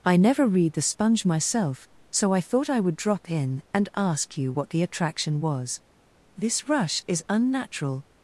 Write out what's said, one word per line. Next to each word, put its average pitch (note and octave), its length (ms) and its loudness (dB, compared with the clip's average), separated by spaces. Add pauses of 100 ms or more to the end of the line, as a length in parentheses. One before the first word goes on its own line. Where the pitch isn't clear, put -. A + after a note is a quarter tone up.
I F3+ 140 4
never B3+ 300 6
read F3+ 280 2
the D#3 80 -2
Sponge G#3+ 440 0
myself, D#3+ 640 -2 (240)
so G3 200 2
I F#3 80 2
thought C4 280 -2
I C4 100 0
would F3+ 200 0
drop G3+ 340 -4
in C#3 320 -2 (100)
and G3+ 240 0
ask F3+ 400 -2
you C3 160 -2
what C3+ 200 -4
the E3 120 0
attraction D#3 560 -2
was. C#3 400 -4 (580)
This A3 320 -4
rush C4 380 0
is E3 220 -2
unnatural. G#3+ 760 -2 (200)